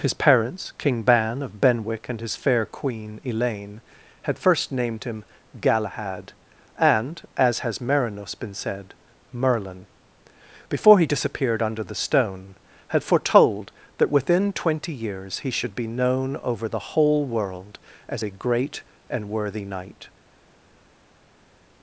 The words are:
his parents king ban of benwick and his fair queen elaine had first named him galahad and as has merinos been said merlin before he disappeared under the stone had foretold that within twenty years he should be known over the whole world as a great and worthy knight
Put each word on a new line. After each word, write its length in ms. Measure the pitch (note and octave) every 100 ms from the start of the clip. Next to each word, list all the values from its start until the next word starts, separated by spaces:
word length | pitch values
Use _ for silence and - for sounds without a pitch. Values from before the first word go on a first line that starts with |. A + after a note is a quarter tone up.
his 140 | C3+
parents 580 | - - B2+ A2+ F3+ - -
king 240 | D3 A#2+
ban 400 | G#2+ A#2+ A2 B2+
of 180 | B2+ G2+
benwick 460 | C3 A#2 A2 A2 -
and 100 | A#2
his 160 | A2+
fair 300 | - C#3+ A#2+
queen 540 | G#2+ - C#3 A2+ G#2+ G#2+
elaine 580 | C3 A2 B2 G#2 G2+ G#2 - - - _
had 160 | - C#3
first 320 | A3 D#3+ -
named 320 | C3 A#2+ A2
him 200 | B2+ A2 - - _ A#2
galahad 760 | C3 A2 G#2 - G#2 F#2 F#2+ - _ _ - -
and 420 | D#3 A2+ B2 E3+ - -
as 220 | B2+ A#2
has 200 | B2 G#2
merinos 540 | B2 C#3+ A#2+ G2+ G2+
been 220 | - G#2+
said 400 | G2 A#2 G2 F#2+ - _ _ _
merlin 540 | A#2 C3 A#2 F#2+ F#2 F#2 _ _ _ - _ - - -
before 280 | C#3 G#3+ G3+
he 80 |
disappeared 560 | D#3 C#3+ C3 - B2+ A2
under 220 | A2 A2
the 100 | G2
stone 640 | G#2+ - D3 A2 F#2+ F#2+ F#2+ _ - _
had 160 | D#3
foretold 680 | - E3+ - G#3 C#3 G#2 G2+ - - -
that 120 | C#3
within 420 | C#3+ C3 F3 G3+
twenty 400 | - E3 D#3 -
years 460 | C3+ A2 F#2+ F#2+ -
he 120 | C3+
should 240 | - A#2
be 120 | G2 A2+
known 480 | A#2+ B2+ C3 C3 C#3
over 240 | - A2+ A2
the 300 | G#2+ - -
whole 300 | D3+ D3+ C#3
world 500 | A#2 G2 F#2 G2 - - - -
as 160 | B2
a 80 | G#2+
great 540 | F#2+ B2 A#2+ C#3 - - _ _
and 200 | A#2+ G2+
worthy 360 | G#2+ G#2 G2+
knight 440 | G2 F#2+ F#2 - - _ _ _ _ _ _ _ _ _ _ _ _ _ _ _ _ _